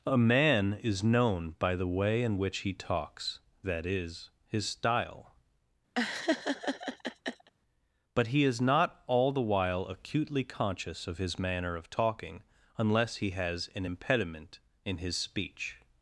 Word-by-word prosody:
A 135 - +3
man 120 -3 +6
is 105 -4 -1
known 110 -8 +4
by 90 -2 +2
the 90 0 -2
way 100 +6 +2
in 105 -5 0
which 95 -1 -1
he 100 - -3
talks - - -4 0.2
that 80 0 -3
is 90 -2 -4 0.2
his' 105 -2 -2
style.' 115 -8 -1 2.8
But 120 -1 +3
he 145 +4 +4
is 130 -4 +3
not 145 +7 +4
all 125 +2 +4
the 135 - 0
while 95 -5 +1
acutely 135 +9 -2
conscious 90 -7 -4
of 90 +1 -7
his 90 -1 -3
manner 90 -2 -2
of 85 +1 -14
talking 115 -1 -2 0.3
unless 115 0 +2
he 100 - +1
has 85 -2 -3
an 95 -3 -4
impediment 90 - -2 0.3
in 95 -3 -3
his 90 -1 -3
speech. - - -4
100 Hz, 140 wpm, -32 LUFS, 90-120 Hz, 2.8 s, man